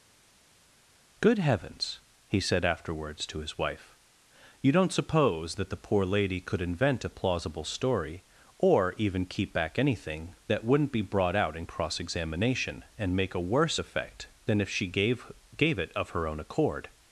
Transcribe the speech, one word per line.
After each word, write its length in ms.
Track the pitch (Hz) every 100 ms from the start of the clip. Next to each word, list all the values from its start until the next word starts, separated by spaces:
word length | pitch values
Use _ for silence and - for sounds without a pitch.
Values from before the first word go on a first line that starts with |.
| _ _ _ _ _ _ _ _ _ _ _ -
Good 200 | 202 240
Heavens," 580 | 151 107 - - - - _ _ _
he 100 | 101
said 260 | - 92
afterwards 640 | 85 82 - 78 78 76 -
to 140 | 80
his 180 | 76 -
wife, 400 | 76 71 - - _ _ _ - - -
"you 80 | 135
don't 220 | 165 185
suppose 640 | - 139 160 135 82 82 -
that 120 | 95
the 200 | 87 -
poor 180 | 104 92
lady 340 | 101 98 92
could 220 | - 90
invent 420 | 87 87 139 127
a 60 | 90
plausible 540 | - 95 87 87 82
story, 580 | - - 127 113 76 87 _ - - -
or 360 | 190 135 90 -
even 280 | 104 92 90
keep 260 | - 92
back 280 | 87 82 -
anything 560 | 143 110 - 78 85 - -
that 160 | 104
wouldn't 260 | 113 147 143
be 120 | 113
brought 340 | 98 101 90 98
out 200 | 87 80
in 100 | 85
cross 340 | - 78 -
examination 800 | 85 87 82 80 117 127 - 62 - -
and 160 | 98
make 180 | 92 95
a 160 | 92 87
worse 300 | 123 160 -
effect 520 | 82 76 62 - - - -
than 120 | 104
if 120 | 95
she 160 | - 95
gave 440 | 98 104 123 - - _
gave 240 | - 156 113
it 140 | 80
of 160 | 104 92
her 160 | 90 80
own 140 | 78
accord!" 480 | 76 - 143 69 - - _